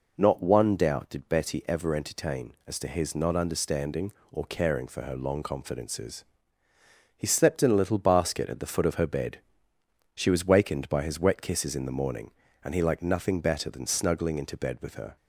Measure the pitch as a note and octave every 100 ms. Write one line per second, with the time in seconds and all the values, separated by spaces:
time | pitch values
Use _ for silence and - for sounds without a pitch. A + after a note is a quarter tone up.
0 | _ - G2+ - F2 G#2 G#2+ F#2+ D#2+ C#2+
1 | - C#2 - D#2+ - D2+ - E2 E2 D2+
2 | D2 - E2 C2+ A#1 - - - - F2
3 | D2+ D2+ D#2+ E2+ E2+ D#2+ - D2+ C#2+ D#2
4 | G2 _ _ - D2 - E2+ C2+ B1+ -
5 | B1+ C2 C2+ C#2+ - C#2 - B1 A1+ -
6 | A1+ - _ _ _ _ _ _ _ _
7 | _ _ G#2 - D#3+ - C3+ G2+ F#2+ G#2+
8 | F#2 F2+ E2 - - - - - E2 -
9 | D#2+ C#2 B1 - _ _ _ _ _ _
10 | _ - F#2+ F2+ F#2 F#2+ G#2 C#2+ - D2
11 | D#2 D2+ F2+ - - E2+ D2+ C#2 C2 C2
12 | C2+ A#1+ A1 _ _ _ - F2 E2 D2+
13 | F2 F#2 - F#2 D#2+ D2+ C2+ C2 B1+ -
14 | F#2 E2 E2 D2+ C#2 - C2 B1 C2+ -
15 | G#1+ -